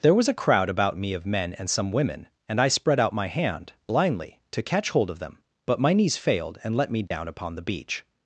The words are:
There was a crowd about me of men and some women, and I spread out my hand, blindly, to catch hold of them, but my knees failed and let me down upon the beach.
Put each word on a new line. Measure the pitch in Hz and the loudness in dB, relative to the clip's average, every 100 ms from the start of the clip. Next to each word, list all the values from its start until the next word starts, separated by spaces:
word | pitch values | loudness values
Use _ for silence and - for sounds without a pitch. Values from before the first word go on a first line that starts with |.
There | 151 | 6
was | 202 247 | 6 4
a | |
crowd | - - 107 95 | 0 4 4 4
about | 95 98 92 | 2 0 0
me | 98 | -4
of | 92 90 | -2 -2
men | 101 87 | -2 -2
and | 85 95 | -6 -4
some | - 98 | -2 0
women, | 110 131 71 - _ - | 0 -2 -4 -14 _ -4
and | 113 | 0
I | 135 | 2
spread | - - 135 | 2 0 2
out | 110 | 2
my | 104 95 | 0 -4
hand, | 156 143 80 - _ | -2 -2 -4 -10 _
blindly, | - 120 180 98 78 _ _ | -2 0 0 -2 -6 _ _
to | - | -8
catch | - 185 - | -2 -4 0
hold | 147 95 | 0 0
of | 82 | -4
them, | 73 - _ _ - | -10 -12 _ _ -2
but | 120 | 2
my | 139 | 4
knees | 196 196 - | 4 2 0
failed | - 95 80 - | 0 0 -2 -8
and | 113 | -4
let | 117 143 | -2 0
me | 113 | -2
down | 101 80 82 | -4 -6 -6
upon | 80 85 | -8 -8
the | 85 | -6
beach. | 87 87 - - _ _ | -6 -6 -6 -10 _ _